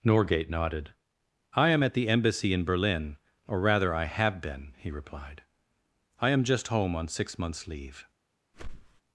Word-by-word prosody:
Norgate 105 -8 +3
nodded. 80 -2 -4 0.6
"I 160 +6 +5
am 155 -4 +5
at 130 - +2
the 125 -2 -1
Embassy 110 -3 +2
in 90 -1 0
Berlin, 90 -5 -1 0.3
or 95 - -3
rather 100 -4 +3
I 80 0 -1
have 100 +2 0
been," 70 -1 -11
he - - -10
replied. 75 0 -13 0.8
"I 120 - +3
am 135 -2 +3
just 130 -1 0
home 100 -7 0
on 80 0 -5
six 105 +6 -5
months' 85 -4 -7
leave." 70 -4 -13
90 Hz, 155 wpm, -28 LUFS, 80-110 Hz, 0.8 s, I